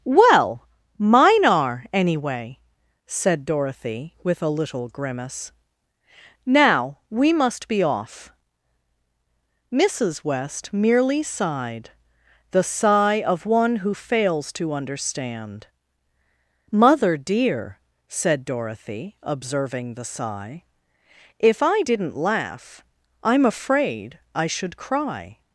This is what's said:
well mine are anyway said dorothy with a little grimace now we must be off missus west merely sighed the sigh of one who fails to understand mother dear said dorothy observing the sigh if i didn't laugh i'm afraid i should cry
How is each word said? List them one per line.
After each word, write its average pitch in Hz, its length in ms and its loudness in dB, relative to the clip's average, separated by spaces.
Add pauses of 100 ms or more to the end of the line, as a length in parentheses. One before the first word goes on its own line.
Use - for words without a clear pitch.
well 254 640 4 (300)
mine 294 480 6
are 135 480 2
anyway 143 640 -2 (460)
said 160 400 -2
dorothy 135 680 -4 (100)
with 175 180 -2
a 160 60 -2
little 147 400 -4
grimace 127 640 -10 (960)
now 208 540 2 (100)
we 277 240 2
must 269 340 -2
be 208 160 0
off 123 480 -4 (1400)
missus 254 500 0
west 139 500 -6
merely 247 520 2
sighed 127 680 -4 (640)
the 185 100 4
sigh 208 600 2
of 165 220 -2
one 233 320 2
who 202 160 -2
fails 185 600 -2
to 160 200 -4
understand 123 920 -8 (1040)
mother 220 460 4
dear 143 640 -2 (260)
said 143 380 -2
dorothy 117 800 -8
observing 127 720 -6
the 120 100 -12
sigh 110 600 -10 (760)
if 220 200 4
i 370 220 2
didn't 202 360 -2
laugh 151 680 -6 (400)
i'm 262 220 4
afraid 151 760 -2 (140)
i 160 120 -2
should 175 300 -6
cry 147 640 -6 (160)